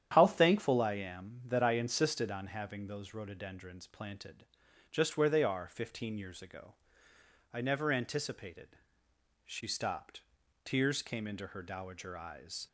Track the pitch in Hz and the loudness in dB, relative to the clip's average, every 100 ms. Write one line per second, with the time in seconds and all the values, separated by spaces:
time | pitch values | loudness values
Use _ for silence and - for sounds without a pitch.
0 | _ 156 190 - 170 202 - 123 110 101 | _ 8 10 10 6 8 4 4 2 0
1 | 95 90 98 120 123 123 120 117 120 - | -4 -8 -12 -12 -2 4 4 4 0 2
2 | - - 110 98 95 107 104 104 101 101 | 0 2 -2 -2 -6 -8 -8 -8 -8 -8
3 | 98 110 101 98 98 95 92 90 - - | -8 -10 -10 -8 -10 -10 -12 -14 -18 -12
4 | 104 101 - - - _ _ - _ - | -10 -10 -14 -16 -20 _ _ -20 _ 0
5 | 240 - 151 156 123 95 90 - 113 - | 0 4 4 4 4 0 -6 -8 -8 -6
6 | 113 107 95 87 92 - - _ _ _ | -6 -6 -8 -12 -14 -16 -16 _ _ _
7 | - - - _ _ 120 123 139 151 131 | -20 -20 -20 _ _ -4 0 0 2 2
8 | 117 147 - - 95 - - - _ _ | 0 -4 -4 -8 -12 -14 -20 -20 _ _
9 | _ _ _ _ - - 107 - 110 87 | _ _ _ _ -14 -10 -6 -2 -2 -2
10 | - - _ _ _ _ - 135 135 127 | -8 -20 _ _ _ _ -2 2 2 0
11 | - 117 107 98 98 98 90 92 95 87 | -6 -6 -6 -6 -8 -10 -8 -8 -8 -10
12 | 95 87 85 71 78 - - | -10 -10 -10 -14 -12 -12 -10